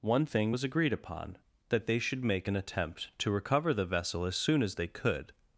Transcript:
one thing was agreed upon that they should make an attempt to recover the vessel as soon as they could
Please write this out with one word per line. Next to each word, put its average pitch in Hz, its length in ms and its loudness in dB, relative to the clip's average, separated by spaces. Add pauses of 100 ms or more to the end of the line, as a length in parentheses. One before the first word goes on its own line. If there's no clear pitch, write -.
one 123 240 2
thing 110 300 2
was 123 120 0
agreed 139 300 0
upon 82 460 -6 (320)
that 110 160 2
they 117 140 2
should 131 220 -2
make 101 280 2
an 101 80 0
attempt 90 640 -4
to 107 120 0
recover 143 400 2
the 104 140 2
vessel 87 380 -2
as 92 120 -2
soon 147 280 2
as 95 100 -2
they 85 140 -2
could - 440 -4 (260)